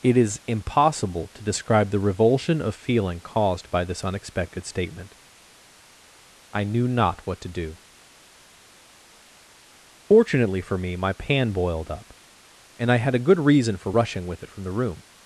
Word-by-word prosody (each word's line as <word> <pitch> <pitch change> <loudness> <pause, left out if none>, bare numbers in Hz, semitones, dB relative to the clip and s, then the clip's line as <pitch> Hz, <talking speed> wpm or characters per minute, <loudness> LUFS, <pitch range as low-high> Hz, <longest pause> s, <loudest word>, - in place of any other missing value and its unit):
It 125 0 +4
is 115 -2 +3
impossible 110 - +1
to 125 - -19
describe 105 0 +1
the 105 - +1
revulsion 115 - +2
of 110 - -3
feeling 95 -8 -2
caused 95 -3 -1
by 90 0 0
this 90 0 -7
unexpected 95 +2 -6
statement. - - -8 1.4
I 105 - -2
knew 115 +4 0
not 120 -8 0
what - - -6
to - - -11
do. 85 -2 -8 2.3
Fortunately 135 - +5
for 95 +2 -4
me 90 -1 -5
my 95 +2 -1
pan 130 -4 0
boiled 90 -4 -3
up, - - -13 0.6
and 120 +1 +1
I 125 - +6
had 130 +3 0
a 125 - +3
good 180 +8 +5
reason 140 -8 +4
for 95 +1 -7
rushing 110 -4 0
with 90 -1 -9
it - - -15
from 100 - -14
the 90 - -7
room. 110 -5 -4
105 Hz, 155 wpm, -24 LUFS, 90-125 Hz, 2.3 s, I